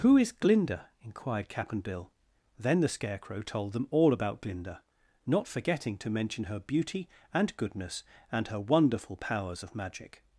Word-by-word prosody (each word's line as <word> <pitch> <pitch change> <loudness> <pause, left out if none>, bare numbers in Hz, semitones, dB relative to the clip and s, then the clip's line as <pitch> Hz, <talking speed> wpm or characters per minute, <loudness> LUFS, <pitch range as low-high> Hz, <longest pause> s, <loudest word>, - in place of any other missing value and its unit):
"Who 265 +4 +10
is 245 -3 +5
Glinda?" 210 -6 +4
inquired 110 -2 -5
Cap'n 105 -3 -4
Bill. 95 -2 -8 0.5
Then 155 +10 +4
the 150 - +5
Scarecrow 100 -2 -5
told 105 -1 -5
them 125 +2 -2
all 155 -1 +7
about 105 -4 -2
Glinda, 90 -4 -8 0.4
not - - +2
forgetting 135 -11 -1
to 110 - -5
mention 110 0 -1
her 105 -1 -6
beauty 165 - -2 0.2
and 205 +1 +2
goodness 95 -6 -5 0.3
and 115 0 0
her 110 -1 -4
wonderful 120 - +4
powers 95 -6 -4
of - - -14
magic. - - -9
110 Hz, 160 wpm, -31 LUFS, 100-155 Hz, 0.5 s, Who